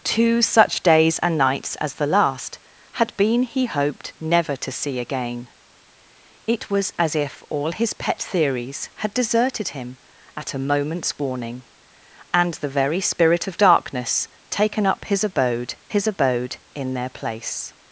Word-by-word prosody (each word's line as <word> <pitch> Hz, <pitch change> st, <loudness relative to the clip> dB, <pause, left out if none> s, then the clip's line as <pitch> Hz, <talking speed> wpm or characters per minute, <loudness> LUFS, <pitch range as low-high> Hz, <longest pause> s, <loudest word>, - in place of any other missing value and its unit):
Two 230 Hz, +1 st, +3 dB
such 225 Hz, -1 st, +5 dB
days 160 Hz, -1 st, +5 dB
and 170 Hz, -2 st, +1 dB
nights 135 Hz, -1 st, +1 dB
as 150 Hz, -2 st, -4 dB
the 150 Hz, -, -1 dB
last 200 Hz, +7 st, +1 dB, 0.3 s
had 230 Hz, -2 st, 0 dB
been 225 Hz, +5 st, +3 dB
he 255 Hz, +1 st, -1 dB
hoped 145 Hz, -, -3 dB
never 160 Hz, -2 st, +1 dB
to 130 Hz, 0 st, -6 dB
see 135 Hz, 0 st, -3 dB
again. 120 Hz, -1 st, -5 dB, 1.0 s
It 230 Hz, 0 st, -1 dB
was 200 Hz, -1 st, 0 dB
as 165 Hz, -2 st, +1 dB
if 145 Hz, -3 st, -3 dB
all 150 Hz, +1 st, -2 dB
his 225 Hz, +5 st, -1 dB
pet -, -, -3 dB
theories 135 Hz, -, -2 dB
had 215 Hz, -1 st, -4 dB
deserted 240 Hz, -3 st, +1 dB
him 130 Hz, -3 st, -10 dB, 0.4 s
at 150 Hz, -, -6 dB
a 135 Hz, -, -4 dB
moment's 145 Hz, +4 st, -1 dB
warning, 125 Hz, -3 st, -5 dB, 0.7 s
and 175 Hz, -1 st, +3 dB
the 145 Hz, -, -5 dB
very 140 Hz, +5 st, +1 dB
spirit 170 Hz, -2 st, +3 dB
of 190 Hz, -, -7 dB
darkness 155 Hz, -, +4 dB, 0.2 s
taken 210 Hz, 0 st, +1 dB
up 190 Hz, -, 0 dB
his 200 Hz, 0 st, +1 dB
abode 125 Hz, -, -1 dB
his 205 Hz, 0 st, 0 dB
abode 125 Hz, -, 0 dB, 0.2 s
in 130 Hz, -2 st, -4 dB
their 125 Hz, 0 st, -3 dB
place. 115 Hz, -2 st, -6 dB
155 Hz, 155 wpm, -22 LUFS, 135-200 Hz, 1.0 s, such